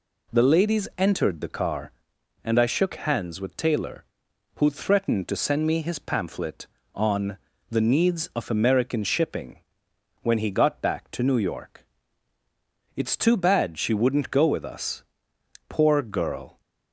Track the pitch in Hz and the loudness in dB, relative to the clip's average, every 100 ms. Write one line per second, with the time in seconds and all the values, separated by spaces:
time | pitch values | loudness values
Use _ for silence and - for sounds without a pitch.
0 | _ _ _ 117 127 165 202 220 190 - | _ _ _ 2 4 4 4 0 -2 0
1 | 196 202 110 82 80 - 90 73 - _ | 0 2 0 0 -8 -2 -2 -2 -8 _
2 | _ _ _ _ 113 117 120 - 185 - | _ _ _ _ 0 2 2 0 -2 -2
3 | - 127 87 85 95 - 165 143 76 57 | -2 -2 -4 -6 -8 -2 -2 0 -4 -10
4 | _ _ _ _ _ - 147 - - 202 | _ _ _ _ _ 0 0 0 2 2
5 | - 104 90 98 - 147 156 165 156 165 | 4 0 0 -4 -2 0 2 0 -2 -6
6 | - 117 87 - 82 - - _ _ - | -4 -4 -4 -4 -6 -6 -20 _ _ -2
7 | 107 101 98 98 _ _ _ 113 110 143 | 0 0 -2 -6 _ _ _ 0 2 4
8 | 180 170 - 120 - 110 117 131 120 117 | 2 0 -6 -8 -2 0 2 2 0 -4
9 | 101 - 165 87 65 - _ _ _ _ | -2 -2 -2 -4 -10 -18 _ _ _ _
10 | _ _ 117 113 107 98 147 - - - | _ _ 0 0 0 2 0 2 -4 -4
11 | _ - 127 127 95 65 - - _ _ | _ -2 0 2 0 -4 -12 -20 _ _
12 | _ _ _ _ _ _ _ _ _ - | _ _ _ _ _ _ _ _ _ -8
13 | 127 - 226 226 175 190 95 82 - 104 | -6 0 2 2 2 2 0 -4 -2 2
14 | 123 143 135 139 156 90 71 - - - | 2 2 0 0 2 0 -4 -8 -10 -10
15 | _ _ _ _ _ - _ - 151 147 | _ _ _ _ _ -20 _ 2 2 2
16 | 117 92 80 67 65 _ _ _ _ | 0 -2 -2 -4 -10 _ _ _ _